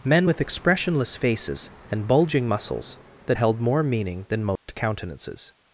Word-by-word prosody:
Men 160 +6 +5
with 165 -3 +2
expressionless 160 -3 +2
faces 110 - -1 0.2
and 105 0 -3
bulging 140 0 +4
muscles 105 -2 -3 0.3
that - - +1
held 110 0 +2
more 130 +7 +2
meaning 100 -7 -3
than 110 0 -1
most 95 -2 -4
countenances. 110 -3 -5
120 Hz, 145 wpm, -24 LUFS, 105-150 Hz, 0.3 s, Men